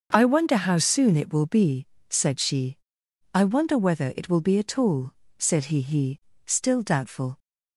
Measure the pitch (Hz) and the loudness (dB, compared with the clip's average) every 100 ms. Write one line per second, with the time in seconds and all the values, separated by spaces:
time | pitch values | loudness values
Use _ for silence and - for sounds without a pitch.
0 | _ 208 247 294 330 233 175 170 - - | _ 4 4 2 2 0 2 0 0 2
1 | 254 156 - 151 151 220 180 131 - - | 2 2 0 -2 0 2 2 0 -8 -20
2 | _ - 160 135 - 139 127 139 _ _ | _ -2 -2 -2 -4 -2 -4 -8 _ _
3 | _ _ _ 185 196 262 320 277 190 165 | _ _ _ 0 2 2 0 0 0 0
4 | 131 - - 175 165 202 208 - 240 139 | -2 -4 -2 0 2 0 -2 0 0 0
5 | 127 _ - _ - 165 139 151 131 151 | -4 _ -20 _ -2 -2 0 -4 0 -2
6 | 135 139 _ - - - 262 254 208 147 | -2 -6 _ -20 -8 -4 0 -2 0 -2
7 | 127 - 131 131 _ _ _ | -2 -6 -8 -8 _ _ _